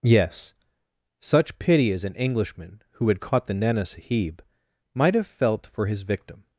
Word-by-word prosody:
Yes; 105 -9 +3 0.6
such 150 +1 +2
pity 145 - +5
as 95 -1 -4
an 100 -1 -6
Englishman 105 -6 -3
who 115 - 0
had 100 -3 +2
caught 130 +3 0
the 100 - -4
Nana 110 0 0
Sahib 85 0 -4 0.5
might 155 - +4
have 225 -4 +1
felt 110 -2 -1
for 105 -2 -4
his 105 -2 -4
victim. 100 0 -6
105 Hz, 165 wpm, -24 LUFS, 95-125 Hz, 0.6 s, pity